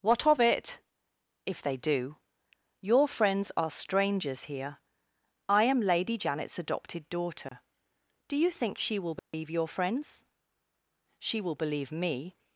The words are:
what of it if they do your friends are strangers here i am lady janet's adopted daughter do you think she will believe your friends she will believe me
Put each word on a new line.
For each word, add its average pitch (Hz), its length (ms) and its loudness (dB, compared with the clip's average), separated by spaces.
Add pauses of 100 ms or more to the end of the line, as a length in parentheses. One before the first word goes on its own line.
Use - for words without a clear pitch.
what 226 240 2
of 302 140 6
it - 400 2 (640)
if 190 160 -6
they 135 160 -2
do 139 400 -2 (640)
your 240 260 6
friends 196 480 0
are 160 140 0
strangers 190 760 -2
here 139 340 -8 (680)
i 208 180 6
am 262 140 4
lady 185 380 2
janet's 151 420 -4
adopted 160 520 -6
daughter 175 500 -6 (680)
do 285 80 -2
you 339 140 2
think 220 260 -4
she - 200 -2
will 170 180 -4
believe 156 360 -8
your 165 200 0
friends 208 580 -4 (920)
she - 220 -2
will 175 140 -2
believe 147 360 -2
me 160 460 -4 (180)